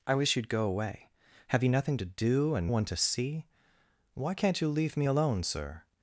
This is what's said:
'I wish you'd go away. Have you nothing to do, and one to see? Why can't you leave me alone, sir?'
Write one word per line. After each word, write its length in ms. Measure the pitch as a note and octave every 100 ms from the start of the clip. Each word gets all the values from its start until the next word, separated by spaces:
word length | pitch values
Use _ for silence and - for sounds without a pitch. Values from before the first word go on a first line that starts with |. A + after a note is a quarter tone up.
| -
'I 80 |
wish 200 | C3+ C#3+
you'd 140 | B2+ A2+
go 140 | A2
away. 460 | G#2+ F#2+ G#2+ - - _ _ - -
Have 140 | B2
you 60 | B2+
nothing 280 | C3 D3 C3
to 80 |
do, 500 | F#2 - A2+ C3 D3+
and 160 | C3 E2+
one 200 | A#2 G#2
to 100 | F2+
see? 500 | - - B2+ D#3 - _ _ _ _ _ _
Why 200 | - C#3+
can't 260 | F#3 G3+ E3+
you 80 | D#3
leave 300 | D3 D#3 -
me 80 |
alone, 380 | C#3+ C#3 D#3 G2+
sir?' 420 | E2+ - C#2+ D#2 _ _